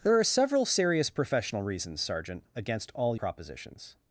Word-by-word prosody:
"There 225 +3 +6
are 225 - +6
several 270 +3 +4
serious 175 - +3
professional 115 -5 -1
reasons, 90 -6 -5
Sergeant, 90 +2 -5
against 115 -2 -5
all 120 -3 0
propositions. 115 - -9
120 Hz, 145 wpm, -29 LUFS, -, -, There